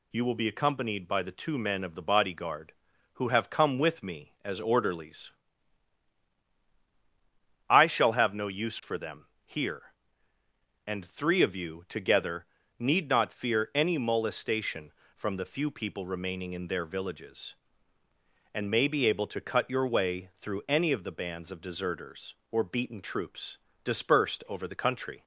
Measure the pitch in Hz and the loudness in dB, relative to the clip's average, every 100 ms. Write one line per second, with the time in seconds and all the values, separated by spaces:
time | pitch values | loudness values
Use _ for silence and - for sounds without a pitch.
0 | _ 113 123 120 110 - 147 131 120 101 | _ -2 0 0 -2 2 0 0 -4 -4
1 | 90 98 92 - - 143 104 98 92 85 | -2 -2 -2 -8 -4 -2 0 -2 -4 -6
2 | 85 104 98 85 85 78 80 _ _ _ | 2 4 4 -2 -6 -6 -10 _ _ _
3 | _ - 123 120 - - 151 131 160 165 | _ -4 4 4 2 4 4 6 2 0
4 | 92 78 73 _ 104 95 110 120 104 85 | -10 -10 -14 _ -8 -4 2 4 4 -2
5 | 80 - - _ _ _ _ _ _ _ | -10 -14 -18 _ _ _ _ _ _ _
6 | _ _ _ _ _ _ _ _ _ _ | _ _ _ _ _ _ _ _ _ _
7 | _ _ _ _ _ _ _ 131 160 - | _ _ _ _ _ _ _ 8 8 6
8 | 127 113 110 101 104 98 113 - - 90 | 4 4 2 2 -4 -4 -4 -6 -6 -6
9 | 82 73 - _ _ 151 117 73 - _ | -6 -12 -18 _ _ -4 -4 -4 -14 _
10 | _ _ _ _ _ _ _ _ - 104 | _ _ _ _ _ _ _ _ -8 -6
11 | 90 - 147 185 123 92 85 82 87 110 | -8 -2 2 4 4 2 -8 -8 -8 -4
12 | 98 101 87 85 - _ _ _ 120 180 | 4 4 4 -6 -10 _ _ _ 0 0
13 | 143 127 107 - 123 110 110 143 170 160 | 2 2 2 -2 0 2 2 2 2 2
14 | 117 113 110 - - 110 104 - 76 _ | 2 2 0 -4 -2 -2 -2 -8 -12 _
15 | _ _ 107 95 90 131 147 - 107 98 | _ _ -4 -2 -6 -4 -4 -2 -6 -4
16 | 90 92 92 92 90 90 87 92 80 95 | -4 -4 -4 -4 -6 -6 -4 -4 -2 -4
17 | 95 82 71 69 - - _ _ _ _ | -4 -8 -14 -14 -14 -16 _ _ _ _
18 | _ _ _ _ _ 104 104 113 139 147 | _ _ _ _ _ -6 0 2 2 2
19 | 117 101 104 101 - 127 - 131 131 113 | 2 2 -2 -4 0 -2 0 -2 2 2
20 | 92 90 92 _ 110 98 - 151 170 123 | 2 -2 -8 _ -6 -6 0 0 2 0
21 | 92 82 87 85 82 87 92 82 92 80 | -4 -6 -6 -6 -10 -10 -8 -4 -4 -4
22 | 71 67 - - _ 113 101 123 123 110 | -10 -16 -18 -20 _ -2 0 -2 -4 -8
23 | - 113 85 - - - _ _ - 113 | -6 -4 -4 -8 -12 -12 _ _ -2 -2
24 | - 147 95 - - 98 90 - 123 123 | 4 4 4 -4 -8 -8 -6 -2 -2 -2
25 | - 65 | -10 -12